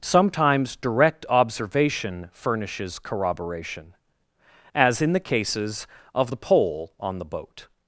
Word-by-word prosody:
Sometimes 155 -8 +4
direct 145 +6 +2
observation 115 -5 +1
furnishes 100 -3 -5
corroboration, 85 -3 -6 0.8
as 125 -3 +4
in 155 +2 +3
the 185 - +3
cases 105 - -2 0.3
of - - +1
the - - -6
pole 80 +1 +1
on 95 -2 -6
the 90 - -9
boat. - - -12
110 Hz, 115 wpm, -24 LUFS, 90-140 Hz, 0.8 s, Sometimes